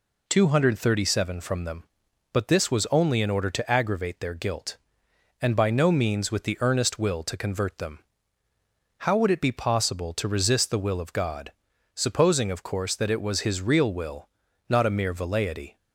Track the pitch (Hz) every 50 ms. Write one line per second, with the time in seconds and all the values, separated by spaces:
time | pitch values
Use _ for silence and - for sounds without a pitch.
0 | _ _ _ _ _ _ - 196 202 156 143 151 135 127 113 - - 120 113 104
1 | 98 - - 107 95 87 90 87 - - 95 90 87 82 82 82 - _ _ _
2 | _ _ _ _ _ _ - 123 113 - 160 190 - - 127 113 - - 139 156
3 | 170 156 127 113 107 104 101 98 95 98 - - 117 - 120 127 123 104 104 85
4 | 90 87 85 _ - 87 85 85 - 98 87 - _ - - _ _ _ _ _
5 | _ _ _ _ _ _ _ _ - 123 113 110 110 110 113 127 156 180 180 143
6 | 120 107 104 101 101 - 110 101 - 110 107 - 123 123 131 127 120 - - -
7 | 107 104 90 82 80 - - 92 - 104 95 95 104 92 _ - 90 78 76 -
8 | _ _ _ _ _ _ _ _ _ _ _ _ _ _ _ _ _ _ _ _
9 | - 175 190 220 226 202 185 160 - 131 117 - - 120 117 113 - - - 87
10 | 87 85 82 - - 104 104 101 92 104 131 127 - - - 107 95 101 95 90
11 | 85 - _ 104 90 82 76 73 71 - _ _ _ _ _ _ _ _ _ -
12 | - 123 - - 156 180 175 139 117 98 92 87 _ - - 92 92 95 - -
13 | 113 101 110 113 101 104 101 92 - 110 98 92 95 110 147 160 147 110 90 87
14 | 82 78 71 73 - _ _ _ _ _ _ _ _ _ 123 120 117 110 101 104
15 | 98 92 87 90 90 85 98 110 107 90 78 76 71 - _ _ _ _